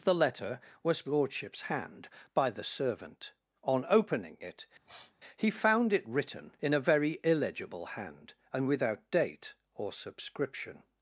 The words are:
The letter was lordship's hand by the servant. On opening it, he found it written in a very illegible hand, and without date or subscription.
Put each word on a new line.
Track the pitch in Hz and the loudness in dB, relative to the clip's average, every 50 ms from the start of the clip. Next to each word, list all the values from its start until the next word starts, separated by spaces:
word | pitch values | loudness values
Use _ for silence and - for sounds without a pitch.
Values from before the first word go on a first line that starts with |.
| - | 4
The | 190 180 | 4 4
letter | 170 156 135 - - 110 98 123 131 - - - _ | 6 4 2 2 -4 -8 -6 -8 -8 -12 -20 -20 _
was | - 165 160 - - | 0 0 0 0 0
lordship's | 135 143 147 139 - - - 107 98 - - | 0 2 2 2 2 -2 -8 -8 -8 -12 -12
hand | - - 160 131 87 - - - - - - - - _ | -6 -4 -4 -4 -4 -6 -12 -18 -18 -18 -20 -20 -20 _
by | _ 156 139 127 | _ 2 2 2
the | 104 113 | 0 -4
servant. | 101 - - - 139 127 107 - - 76 - _ - - _ _ _ _ _ _ | -8 -8 -4 -2 -2 -2 -2 -2 -10 -16 -16 _ -18 -18 _ _ _ _ _ _
On | - - 131 127 131 | 0 0 0 0 4
opening | - 190 226 220 - 156 120 90 78 78 _ | 4 4 4 6 4 -2 -4 -4 -8 -12 _
it, | 95 90 - - - _ _ - _ _ - - - - _ _ - - - | -12 -12 -12 -14 -20 _ _ -20 _ _ -20 -20 -20 -20 _ _ -20 -20 -6
he | - - 220 | 0 0 0
found | - - - 220 220 226 240 226 | 2 4 4 4 6 6 4 2
it | 202 - - | 2 0 0
written | 113 117 147 139 - - - - - - _ | 0 -2 -2 -2 -2 -8 -12 -14 -16 -10 _
in | - 143 147 | 0 2 2
a | 147 | 4
very | 131 175 156 151 147 151 156 - - | 4 4 4 4 4 0 -2 0 2
illegible | 165 165 151 131 95 - - 98 85 - 87 85 | 2 4 4 2 -2 -4 -8 -10 -10 -8 -10 -10
hand, | - - - 101 82 71 - - - - _ _ _ | -8 -8 -8 -8 -10 -10 -14 -20 -20 -20 _ _ _
and | - 131 135 | -4 -2 0
without | 131 143 131 135 113 107 - _ _ | 0 0 2 0 -2 -2 -4 _ _
date | - 175 147 85 76 _ - - - _ _ _ | 0 2 2 0 -4 _ -16 -18 -18 _ _ _
or | _ - 107 98 | _ -8 -8 -8
subscription. | - - - 101 - - - - _ - 143 127 - - - - 78 71 _ _ _ _ | -8 -10 -14 -14 -14 -12 -14 -12 _ -6 -6 -6 -6 -12 -12 -12 -14 -20 _ _ _ _